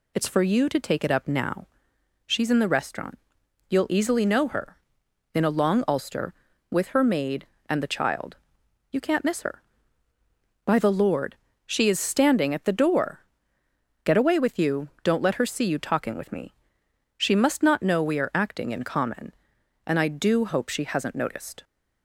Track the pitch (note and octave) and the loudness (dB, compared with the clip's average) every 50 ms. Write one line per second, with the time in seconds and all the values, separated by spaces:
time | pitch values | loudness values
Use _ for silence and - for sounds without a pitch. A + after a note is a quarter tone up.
0 | _ _ _ - - - - F#3+ F#3 F#3+ G3+ A#3 C#4 D4 - D4+ - - F3 D3+ | _ _ _ -4 -4 0 0 0 2 2 2 2 0 0 -2 -4 0 0 -2 0
1 | - C#3+ C#3 C3 _ - C#3+ C#3 - - - - - _ _ _ _ _ _ _ | 0 0 0 0 _ -2 -2 -2 -2 -2 -6 -8 -12 _ _ _ _ _ _ _
2 | _ _ _ _ _ - - - A#3 A3+ A#3+ A#3 A3+ F#3+ - F#2 - - - - | _ _ _ _ _ -6 -4 -2 0 2 2 2 2 2 0 0 -2 -4 -12 -12
3 | - - - _ _ _ _ _ _ _ _ _ _ _ F#3 F#3+ F#3+ - F3+ G3 | -12 -12 -14 _ _ _ _ _ _ _ _ _ _ _ 0 0 2 2 0 0
4 | G#3+ A3+ B3 A#3+ G#3+ G3+ G#3 B3 D4+ B3+ - - - - - _ _ _ _ _ | 0 2 0 2 2 2 2 2 0 0 -4 -6 -8 -8 -20 _ _ _ _ _
5 | _ _ _ _ _ _ _ D#3+ D#3+ D#3 D3+ D3+ D3 D#3 F#3+ A#3+ - - C#3+ C3+ | _ _ _ _ _ _ _ 0 0 2 2 2 2 2 2 2 0 0 -2 -2
6 | - - - - - - _ _ _ _ _ _ _ _ - F3 F#3 - - C4+ | -4 -6 -8 -8 -8 -8 _ _ _ _ _ _ _ _ -2 -2 -2 2 0 2
7 | C4+ B3 F#3 D3+ C#3 C3+ C3+ - - _ _ _ _ - D3 D3+ C#3 - - - | 2 2 2 0 -2 -4 -6 -6 -8 _ _ _ _ -4 -2 -2 -2 -4 -4 -2
8 | - G2+ D2+ - - - - _ _ _ _ _ _ _ _ _ _ _ - C#4 | -2 -2 -2 -2 -6 -12 -14 _ _ _ _ _ _ _ _ _ _ _ -6 -6
9 | - - D#4 D4+ - D4+ F4 - - - - _ _ _ _ _ _ _ _ _ | -2 0 -2 0 0 -2 -4 -2 -6 -8 -8 _ _ _ _ _ _ _ _ _
10 | _ _ _ _ _ _ _ _ _ _ _ _ _ - G#3+ A#3 - G#3 G3 F#3+ | _ _ _ _ _ _ _ _ _ _ _ _ _ 2 2 4 4 2 2 2
11 | G3+ G3+ E3+ C#3 - - - _ _ _ _ _ _ - - - A3+ G#3+ F#3+ - | 2 2 2 0 -4 -8 -10 _ _ _ _ _ _ -8 -2 2 2 2 2 0
12 | - - - - C4+ D4 C#4 G3+ C#3+ C#3+ C#3+ D#3 _ D#3 E3+ G3+ C4+ E4 F4+ - | -2 -2 2 4 4 4 4 4 2 0 -2 -2 _ -2 2 2 2 2 2 0
13 | - - - - _ _ _ _ _ _ _ _ _ _ _ _ _ _ _ _ | 0 -2 -8 -18 _ _ _ _ _ _ _ _ _ _ _ _ _ _ _ _
14 | _ - D#3 G3+ B3 E4 E4+ D#4+ B3+ A#3+ - - E3 C#3+ C#3 C#3 D3 D3 _ _ | _ 2 2 4 4 4 2 2 0 0 0 0 0 0 0 -2 -6 -10 _ _
15 | _ F3 E3 - - F#3 G3 - B3 - - - B3 F#3+ D3+ D3 - - E3 D#3 | _ 0 0 2 2 0 0 0 -2 -4 -2 -2 -2 -2 -2 -4 -2 -2 -2 -2
16 | - - A2+ E2+ - - - - - - _ _ _ _ _ _ _ _ _ _ | -2 -6 -10 -10 -10 -10 -10 -12 -12 -14 _ _ _ _ _ _ _ _ _ _
17 | _ _ _ _ - - G3+ G3+ A3+ D4+ - - - D#4 D4+ - - F#3+ F3 E3 | _ _ _ _ 0 2 4 4 4 2 2 2 2 2 2 2 2 2 2 2
18 | D#3 D#3 D#3 C#3+ C#3 - - F3 G#3 - - - - A#2+ A#2 A2 B2+ - - D3+ | 2 0 0 -2 -2 -2 0 -2 -2 -2 -4 -8 -6 -6 -6 -6 -8 -4 -2 -2
19 | C3 A#2 - - - - _ _ _ _ _ _ _ _ _ _ _ - E3 E3 | -2 -2 -6 -10 -14 -18 _ _ _ _ _ _ _ _ _ _ _ -2 0 0
20 | D#3 D#3 D3+ C#3+ - G#3 A3+ A#3 A3+ G3 - C3+ A#2+ - - - D3 - - C#3+ | 0 0 -2 -2 0 2 2 2 0 0 -2 -4 -4 -4 -6 -6 -6 -4 -4 -4
21 | - B2 - C3+ B2 - - - - - - - _ _ _ _ _ _ _ _ | -4 -4 -4 -4 -4 -4 -6 -10 -14 -14 -18 -18 _ _ _ _ _ _ _ _